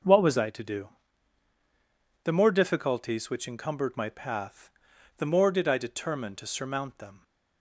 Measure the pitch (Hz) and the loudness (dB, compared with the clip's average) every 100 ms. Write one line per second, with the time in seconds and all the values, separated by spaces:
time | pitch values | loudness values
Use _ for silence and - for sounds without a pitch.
0 | 185 202 170 127 110 - 113 101 98 _ | 8 6 6 2 -2 -6 -8 -8 -8 _
1 | _ _ _ _ _ _ _ _ _ _ | _ _ _ _ _ _ _ _ _ _
2 | _ _ - 165 220 190 180 160 139 123 | _ _ -2 4 4 4 2 0 0 -2
3 | - 113 - 123 - 120 156 143 135 120 | -2 -6 -4 -8 -8 -8 -8 -4 -4 -4
4 | 107 - 139 110 101 - - _ _ _ | -8 -8 -6 -6 -6 -14 -20 _ _ _
5 | - _ 151 175 196 185 165 131 120 - | -20 _ 0 4 4 2 0 0 -2 -8
6 | 165 143 110 95 110 - 135 139 139 - | -6 -6 -8 -10 -10 -8 -6 -6 -8 -14
7 | 101 98 _ _ _ _ | -20 -20 _ _ _ _